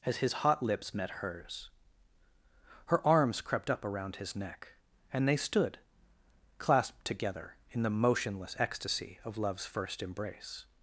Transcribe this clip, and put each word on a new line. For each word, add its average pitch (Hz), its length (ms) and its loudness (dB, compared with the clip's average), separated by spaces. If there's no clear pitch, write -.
As 123 140 0
his 127 160 0
hot 151 300 2
lips 107 300 -2
met 95 160 -4
hers, 85 480 -8
her - 180 2
arms 151 360 6
crept - 280 -2
up 127 160 0
around 98 320 -4
his - 180 -8
neck 95 380 -8
and 131 140 4
they 143 100 4
stood, - 420 2
clasped - 480 2
together 98 520 -4
in 117 120 0
the 113 60 2
motionless 107 680 2
ecstasy - 640 -4
of 107 140 -8
love's 101 280 -2
first - 360 -6
embrace. 92 640 -8